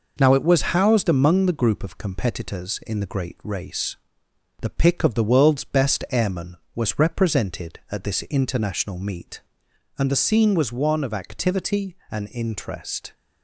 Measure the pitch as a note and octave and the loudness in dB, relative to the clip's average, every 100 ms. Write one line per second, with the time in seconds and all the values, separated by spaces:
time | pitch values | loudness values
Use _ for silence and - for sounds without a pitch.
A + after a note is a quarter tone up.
0 | _ - C3+ C3+ D3+ F3 - F3+ G3+ A3 | _ 2 4 4 4 2 2 2 4 4
1 | - C#3 C#3+ F#3+ F#3 D#3+ A#2+ G#2 G2 - | 4 4 4 4 0 2 0 0 -6 -6
2 | G2+ F#2 B2+ - G#2+ F#2 F2+ - - G#2+ | -6 -2 -2 -2 -8 -8 -6 -10 -4 -4
3 | G2 G2+ F2 - G#2+ G2 E2+ - - - | -2 -4 -4 -8 -8 -8 -6 -8 -8 -10
4 | _ _ _ _ _ _ A2 - F3 - | _ _ _ _ _ _ -6 4 4 4
5 | C#3+ A2+ G#2+ B2+ D3 D3 - C#3 C3+ - | 0 0 2 6 6 2 -2 0 0 -2
6 | - B2 G#2+ F2+ F2 F2 _ - A2 - | -2 0 0 -2 -8 -14 _ -4 -4 0
7 | D#3+ - F3+ C3+ G2 - E2+ - _ G#2 | 0 2 2 2 -2 -6 -12 -12 _ -6
8 | G#2 - - C#3 C3 A#2+ G#2 - - F2+ | -4 -6 -2 -2 0 0 -2 -4 -6 -6
9 | G2 F2 - - _ _ _ _ _ - | -6 -6 -10 -20 _ _ _ _ _ -4
10 | C3+ C#3+ - A3 A3 F#3 C#3 A#2+ D3+ D#3 | 0 0 2 4 4 2 0 0 0 0
11 | C3 G2+ - - F3+ F#3 - G3+ G3 - | -2 -6 -8 -4 -2 -2 -2 -4 -4 -12
12 | _ A2 G#2 A#2+ A2+ G#2 - E2 - - | _ -8 -6 -4 -4 -4 -8 -10 -10 -12
13 | - _ _ _ | -12 _ _ _